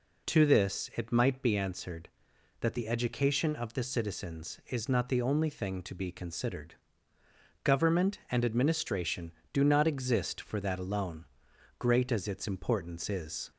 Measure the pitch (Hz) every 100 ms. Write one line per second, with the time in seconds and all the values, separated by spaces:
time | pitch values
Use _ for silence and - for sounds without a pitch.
0 | _ _ - 160 151 123 98 - - -
1 | 117 120 127 127 120 104 98 95 - 82
2 | 85 _ _ _ _ _ 117 120 110 117
3 | 120 - 139 143 156 147 117 - 120 123
4 | 107 - 87 82 82 - - 120 120 127
5 | 123 123 123 147 156 - 98 92 - 90
6 | 92 - 87 - 117 87 80 - _ _
7 | _ _ _ _ _ _ - 135 160 170
8 | 190 - - 123 117 113 139 165 - 98
9 | 85 - 85 - _ 139 143 147 151 143
10 | 127 113 - - - 104 95 92 92 101
11 | 92 80 82 _ _ _ - _ 120 120
12 | 127 110 98 95 - 92 - 110 85 85
13 | - 98 80 - -